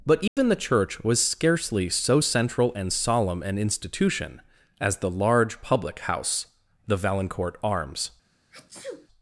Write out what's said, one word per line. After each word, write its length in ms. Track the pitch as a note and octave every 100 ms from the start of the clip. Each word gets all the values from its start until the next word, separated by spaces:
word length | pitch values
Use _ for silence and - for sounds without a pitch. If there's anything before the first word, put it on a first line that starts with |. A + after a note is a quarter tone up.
But 180 | - D#3
even 260 | G3+ - B3+
the 60 |
church 480 | F#3+ - A#2+ F#2+ -
was 220 | A2+ A#2
scarcely 640 | - - D#3+ E3+ - G#2 F#2
so 320 | - - C#3
central 540 | D3+ B2 A#2 - A#2+
and 180 | G#2 F#2
solemn 500 | - - A#2 G2 F2
an 160 | G2 G2
institution 840 | G#2+ - F#2 - F#3+ - D2+ B1 _ _ _ _
as 180 | G2+ -
the 120 | F#2+
large 520 | F2+ G#2 A#2+ A2 -
public 400 | - B2 D2+ -
house, 480 | - D#2+ B1+ - - _ _ _ -
the 120 | G2
Valencourt 580 | G2 G2 F#2+ - F2+ -
Arms. 480 | G#2+ F#2+ C#2+ - - _ _ _ _ - _ - C#5 E4 _ _